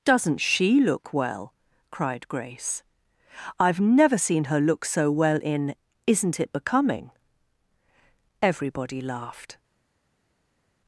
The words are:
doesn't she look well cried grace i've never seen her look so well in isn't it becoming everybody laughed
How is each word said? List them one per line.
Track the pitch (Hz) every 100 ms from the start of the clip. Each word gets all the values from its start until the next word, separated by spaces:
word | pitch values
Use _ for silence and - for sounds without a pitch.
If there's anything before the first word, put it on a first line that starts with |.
doesn't | - 254 175 139
she | - - 185 269
look | 233 - -
well | 147 123 104 98 _ _ _ _
cried | - 135 120 -
grace | 139 123 123 - - _ _ _ _ _ - - -
i've | 180 175
never | 208 254 302 220
seen | - 165
her | 139 151
look | 151 156
so | - - 147
well | 147 156 156
in | 151 147 143 - _ _ -
isn't | 214 185 156
it | 160
becoming | 143 - 262 277 110 123 _ _ _ _ _ _ _ _ _ _ _ _ _
everybody | 196 165 139 135 127 131
laughed | 131 123 120 - - - _ _ _ _ _ _ _ _ _ _ _ _